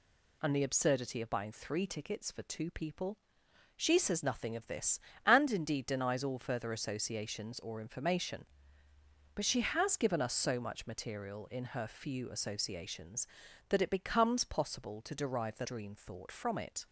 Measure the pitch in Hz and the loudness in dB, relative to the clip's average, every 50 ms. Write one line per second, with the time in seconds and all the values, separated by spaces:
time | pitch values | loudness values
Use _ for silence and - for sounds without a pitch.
0 | _ _ _ _ _ _ _ _ - 151 139 143 139 139 - - - 160 139 123 | _ _ _ _ _ _ _ _ 0 2 4 4 4 2 2 4 6 6 4 4
1 | 123 - - 120 113 - - 104 101 107 - - - - - 170 196 190 - 151 | 2 -4 -4 -4 -2 0 0 -2 0 -2 -8 -10 -6 -2 0 0 0 0 -2 -8
2 | 143 - 208 - - - - - 104 - - - 156 175 _ - 160 156 - - | -4 -6 -6 -6 -6 -8 -8 -8 -8 -8 -4 -4 -4 -4 _ -4 -6 -6 -4 -4
3 | 185 190 214 _ _ _ _ _ _ _ _ - - _ _ - - - 330 349 | -4 -4 -4 _ _ _ _ _ _ _ _ -20 -20 _ _ -2 4 6 6 6
4 | - - 175 160 - 135 120 - - 113 113 113 - - 87 76 - - - - | 6 4 2 2 2 0 0 0 -2 -4 -4 -4 -4 -6 -6 -2 0 0 -2 -2
5 | - - - - - 208 226 269 302 277 233 180 156 151 151 139 127 - 139 131 | -4 -18 -20 0 6 8 8 8 8 4 2 0 2 2 0 0 2 0 0 2
6 | 131 127 123 131 139 139 131 123 - - 127 120 117 117 113 110 - - 104 107 | 4 2 2 2 0 -2 -2 -2 -2 -2 -2 0 0 -2 -2 -2 -2 -2 -2 -2
7 | - - 117 107 107 - - - 107 110 120 - - 113 110 110 110 110 - 131 | -2 -2 -2 -4 -4 -4 -6 -6 -6 -8 -8 -8 -8 -6 -6 -6 -8 -8 -8 -2
8 | 135 170 185 175 - - - - - - - - - - - - - - - - | 0 2 2 2 0 -2 -6 -8 -10 -18 -20 -20 -20 -20 -20 -20 -20 -20 -20 -20
9 | - - - - - - - - 208 - - 247 220 - - 320 370 403 - - | -20 -20 -20 -20 -20 -10 -6 0 0 2 2 2 2 2 2 2 4 2 4 4
10 | - 208 180 156 127 120 - - - 151 127 123 120 113 - - - - 113 - | 4 4 4 4 2 0 0 0 2 2 0 0 -2 -4 -6 -6 -8 -8 -8 -6
11 | - 127 107 104 101 98 101 107 101 - - 127 123 120 - 131 110 110 - - | -6 -6 -6 -6 -6 -6 -8 -8 -8 -6 -6 -6 -6 -4 -4 -4 -6 -6 -8 -8
12 | - 151 135 127 123 - - 101 - 113 104 101 - - 98 85 92 - - - | -6 -4 -4 -4 -4 -4 -6 -4 -4 -4 -2 -4 -4 -4 -4 -6 -6 -8 -8 -10
13 | 80 82 104 240 - - - - - - - - - _ 175 180 185 - 196 185 | -10 -8 -8 -8 -8 -8 -10 -20 -20 -20 -20 -20 0 _ 4 4 4 2 2 -2
14 | _ - - 233 226 226 247 247 - - - - 147 - - 131 - 110 107 107 | _ 2 4 6 6 6 4 0 0 0 0 0 0 0 -4 -8 -8 -8 -8 -8
15 | - - 147 139 143 131 127 123 113 110 - - 127 117 127 113 104 101 101 - | -8 -8 -4 -2 -2 0 0 0 0 -2 -2 -4 -6 -4 -4 -6 -6 -8 -10 -12
16 | - - 98 90 92 - - - - 240 214 135 90 - _ - - _ | -12 -12 -12 -10 -10 -12 -12 -4 -2 -2 0 0 -4 -4 _ -10 -10 _